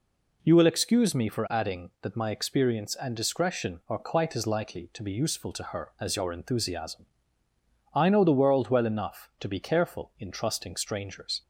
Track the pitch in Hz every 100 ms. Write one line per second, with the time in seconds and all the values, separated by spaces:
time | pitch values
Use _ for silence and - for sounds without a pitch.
0 | _ _ _ _ 156 170 165 - - 240
1 | 220 135 110 - 107 113 104 90 87 _
2 | 101 113 110 104 - 143 127 113 104 -
3 | 135 113 110 - 175 - 107 85 _ 110
4 | - 165 160 123 110 107 107 87 - -
5 | 101 101 156 - 95 - - 85 - _
6 | 101 104 90 85 - 123 92 85 80 -
7 | - _ _ _ _ _ _ _ _ 139
8 | 175 208 180 135 135 135 120 127 117 107
9 | 92 - - _ 107 95 - 160 170 -
10 | - _ 101 - 110 - - 90 - 104
11 | 98 - - -